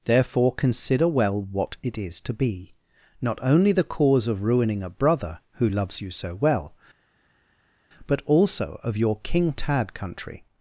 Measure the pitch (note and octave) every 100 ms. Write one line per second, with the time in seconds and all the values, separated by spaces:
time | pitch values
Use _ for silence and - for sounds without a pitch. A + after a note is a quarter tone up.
0 | - A#2+ C3 B2 B2 - C3 A#2 - C3
1 | E3+ C#3+ G2+ G2+ G2 G2 F#2 - B2 A2
2 | F#2 - - A2 C3 F2+ F2+ _ _ _
3 | _ _ A#2+ G#2+ C3 D#3 G3+ F#3 E3 -
4 | C#3+ C3+ A2+ G2+ G#2 B2 A2+ G#2 F#2 -
5 | C#3+ D#3+ E2 E2 _ - A#2 G2 F#2+ -
6 | F#2+ - F2+ F2+ D3 A#2+ D2+ - _ _
7 | _ _ _ _ _ _ _ _ _ _
8 | - C#3 - D3+ G3 - D#2 - - G#2
9 | A2+ G#2+ - F3 F3 - - C#3+ G#2+ -
10 | F#2+ - - D#2 _ _